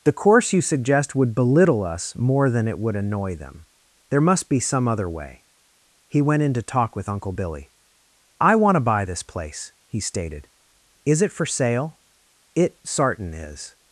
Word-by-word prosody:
The 150 - +4
course 230 +3 +5
you 185 -3 +3
suggest 140 -2 +1
would 130 -4 +1
belittle 130 - +4
us 85 -1 -6
more 135 +3 +2
than 120 -2 0
it 110 - -5
would 110 0 -3
annoy 100 -2 -4
them. 80 +1 -18 0.4
There 140 +1 +2
must 180 +2 +3
be 140 - +2
some 125 +1 0
other 110 -4 -2
way." 75 -7 -12 0.6
He 145 - +1
went 150 +1 +2
in 140 -3 0
to 120 - -3
talk 120 0 -2
with 100 0 -8
Uncle 100 -1 -6
Billy. 80 -7 -9 0.7
"I 215 - +6
want 210 -4 +5
to 120 -8 +2
buy 105 -2 +1
this 90 -1 -6
place," 80 -5 -11 0.2
he - - -7
stated. 75 -4 -7 0.6
"Is 150 +2 +3
it 210 - +2
for 170 - -4
sale?" 130 +3 -2 0.6
"It - - 0
sartin 85 -4 -2
is!" 75 -2 -14
120 Hz, 180 wpm, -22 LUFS, 90-145 Hz, 0.7 s, I